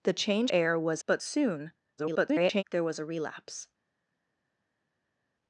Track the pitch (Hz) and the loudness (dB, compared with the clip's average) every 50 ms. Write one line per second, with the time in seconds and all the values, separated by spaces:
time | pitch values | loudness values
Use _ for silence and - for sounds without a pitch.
0 | _ - 175 - - 220 196 214 233 254 - 175 165 165 170 165 160 165 160 156 | _ 0 0 0 0 0 2 2 2 2 2 2 2 2 2 2 0 0 -2 -2
1 | - - 185 - - - - 294 294 233 170 143 147 165 _ _ _ _ _ - | 0 0 0 0 0 -4 0 0 2 2 0 -2 -6 -12 _ _ _ _ _ -6
2 | 151 160 160 156 175 - 285 320 175 277 - 202 190 _ - 175 165 160 151 147 | -4 -2 2 0 2 2 4 4 4 4 2 0 -2 _ -2 -2 0 -2 -2 -4
3 | 156 151 165 165 151 120 - - _ - - - - _ _ _ _ _ _ _ | -6 -6 -4 -4 -4 -6 -8 -12 _ -14 -14 -14 -16 _ _ _ _ _ _ _
4 | _ _ _ _ _ _ _ _ _ _ _ _ _ _ _ _ _ _ _ _ | _ _ _ _ _ _ _ _ _ _ _ _ _ _ _ _ _ _ _ _
5 | _ _ _ _ _ _ _ _ _ | _ _ _ _ _ _ _ _ _